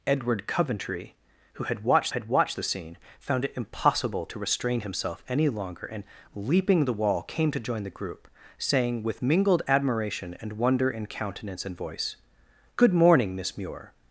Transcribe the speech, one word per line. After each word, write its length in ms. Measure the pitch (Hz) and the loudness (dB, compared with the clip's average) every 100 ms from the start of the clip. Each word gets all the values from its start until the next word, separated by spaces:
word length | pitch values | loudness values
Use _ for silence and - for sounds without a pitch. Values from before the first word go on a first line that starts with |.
| - | 0
Edward 400 | 139 120 110 - | 0 0 -2 -2
Coventry, 680 | - 156 107 - 87 98 _ _ _ _ | -2 0 -2 -4 -8 -8 _ _ _ _
who 120 | - | -8
had 180 | 120 110 | -6 -2
watched 300 | 110 - - | 4 2 2
had 180 | 123 110 | -6 0
watched 300 | 135 160 - | 0 2 -2
the 60 | |
scene, 360 | - 95 82 85 - - | -4 -6 -8 -14 -20 -16
found 260 | - 131 | -2 -2
it 100 | 131 - | 0 -4
impossible 720 | 107 - - - 113 101 82 | -8 2 2 2 -2 -4 -6
to 120 | 107 | -6
restrain 440 | 101 - 120 120 | -4 -2 -2 -2
himself 420 | 101 92 92 82 - | -4 -4 -6 -6 -4
any 200 | 127 156 | 0 2
longer 380 | 107 92 87 - | 0 -6 -8 -8
and, 180 | 110 - - - | -10 -10 -20 -14
leaping 500 | 107 104 185 185 180 | -8 2 2 4 4
the 80 | 127 | 4
wall, 300 | 107 107 90 | 2 2 2
came 280 | - - 156 | -2 0 0
to 100 | 135 | 0
join 240 | 117 113 | -4 -4
the 60 | 98 | -6
group, 380 | - 92 80 - - - - | -6 -8 -8 -16 -20 -20 -10
saying, 440 | - 135 120 120 | -2 0 0 0
with 200 | 110 - | -2 -2
mingled 400 | 123 170 196 175 - | 2 2 4 2 2
admiration 680 | 139 139 113 107 - 92 87 | 2 2 0 -2 -4 -8 -8
and 140 | 110 | -8
wonder 360 | 104 123 131 131 | 0 2 4 2
in 160 | 113 104 | -2 -8
countenance 580 | - 104 - 104 92 | -6 -6 -6 -8 -6
and 120 | 95 87 | -8 -6
voice, 400 | 85 - - - _ _ _ _ _ - | -8 -6 -8 -8 _ _ _ _ _ 4
"Good 180 | 240 | 6
morning, 420 | 175 170 156 101 95 | 8 8 8 4 -4
Miss 200 | - - | -6 -6
Muir. 360 | 90 73 78 _ _ | -8 -8 -14 _ _